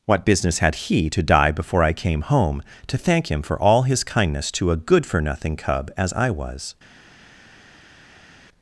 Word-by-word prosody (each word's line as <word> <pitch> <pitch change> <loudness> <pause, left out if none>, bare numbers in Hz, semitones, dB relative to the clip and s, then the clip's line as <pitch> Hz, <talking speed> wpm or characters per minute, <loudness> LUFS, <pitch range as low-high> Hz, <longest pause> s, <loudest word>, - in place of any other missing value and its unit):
What 100 -4 +2
business 90 -4 +2
had 80 - +3
he 75 +1 -1
to - - -1
die 75 +1 +4
before 85 +3 0
I 80 - +2
came 80 -2 -3
home 80 - 0 0.2
to - - -3
thank 165 +3 0
him 75 -2 -3
for 80 - -5
all 110 +5 +5
his 130 -1 +1
kindness 75 -11 -2
to 85 - 0
a - - 0
good 155 - +3
for 95 - -2
nothing 75 +1 -5
cub - - -4
as 95 -2 -2
I 125 +3 0
was? 65 - -8
85 Hz, 180 wpm, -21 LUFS, 75-110 Hz, 0.2 s, all